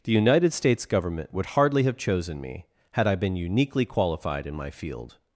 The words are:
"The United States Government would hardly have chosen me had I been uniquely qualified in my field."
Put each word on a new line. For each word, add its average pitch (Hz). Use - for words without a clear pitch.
"The 113
United 131
States -
Government 85
would 92
hardly 139
have 127
chosen 85
me 67
had 110
I 98
been 95
uniquely 117
qualified 78
in 73
my 73
field." 60